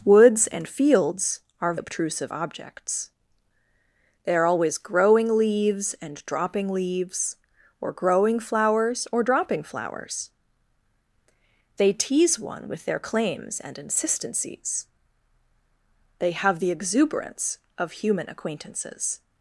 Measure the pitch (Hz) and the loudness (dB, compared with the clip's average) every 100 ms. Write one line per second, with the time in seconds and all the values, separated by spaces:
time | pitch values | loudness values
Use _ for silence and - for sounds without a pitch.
0 | 202 208 240 220 - - 160 - 285 226 | 8 10 10 8 0 -2 -8 0 4 4
1 | 151 190 - - _ _ 175 165 - - | 2 -2 -4 -4 _ _ -4 -4 -8 -4
2 | 160 - 139 151 165 - - - - - | -4 -4 -8 -6 -8 -8 -18 -14 -8 -8
3 | - _ _ _ _ _ _ _ _ _ | -10 _ _ _ _ _ _ _ _ _
4 | _ _ - 175 170 175 160 - - 180 | _ _ -2 2 2 2 0 -2 -2 2
5 | 202 220 226 220 220 208 208 196 202 - | 6 6 4 2 2 2 0 0 -6 -8
6 | 160 143 - 143 180 202 196 190 180 180 | -12 -12 -6 -4 -2 -4 -4 -2 -2 -4
7 | 180 - - - _ _ _ _ - 147 | -4 -6 -8 -8 _ _ _ _ -10 -2
8 | 185 180 214 233 226 220 214 220 226 240 | 2 4 4 0 -2 2 2 2 0 -4
9 | - 233 226 262 370 165 - 120 110 - | -4 0 2 2 0 -4 -6 -10 -8 -10
10 | - - - _ _ _ _ _ _ _ | -10 -12 -12 _ _ _ _ _ _ _
11 | _ _ _ _ _ _ _ - 196 202 | _ _ _ _ _ _ _ 2 2 2
12 | - 277 339 226 - - - 160 - 156 | 0 2 2 0 -6 -12 -12 -8 -6 -6
13 | - 220 220 - - - - 143 147 - | -4 -2 -2 -4 -10 -12 -12 -14 -6 -4
14 | 320 - - - - - - - - _ | -2 -4 -4 -6 -8 -10 -8 -8 -10 _
15 | _ _ _ _ _ _ _ _ _ _ | _ _ _ _ _ _ _ _ _ _
16 | _ _ 175 165 196 165 180 160 180 220 | _ _ -4 2 0 2 -2 -2 -2 2
17 | 302 - - - - - _ - 175 - | 2 0 -8 -8 -8 -8 _ -8 -8 -4
18 | 208 190 147 - 170 151 - - - - | -2 -2 -4 -10 -10 -10 -12 -12 -12 -8
19 | - - _ _ | -8 -8 _ _